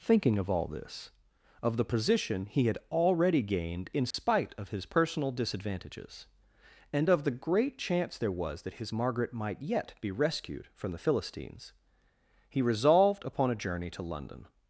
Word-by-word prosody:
Thinking 145 - +5
of 95 - -4
all - - +1
this, - - -10 0.5
of 115 -1 0
the 120 - +2
position 110 - +1
he 120 +3 +2
had 110 - 0
already 175 -2 +4
gained 90 -3 -3
in 135 -4 +1
spite 215 - +1
of 100 -3 -10
his 100 -3 -6
personal 160 -2 +1
disadvantages, 105 -7 -6 0.6
and 150 +5 +2
of 175 -6 +5
the 130 -4 -1
great 215 - +1
chance 175 -1 -1
there 115 - -1
was 85 -5 -5
that 95 - -8
his 110 -1 -7
Margaret 120 +1 -1
might 105 -5 -5
yet - - -2
be 105 - -3
rescued 150 +10 -2
from - - -6
the - - -8
Philistines, - - -3 0.8
he 135 - -1
resolved 155 - +6
upon 130 -2 0
a 115 -4 -3
journey 90 -2 -4
to - - -8
London. 80 -6 -9
120 Hz, 165 wpm, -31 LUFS, 100-160 Hz, 0.8 s, resolved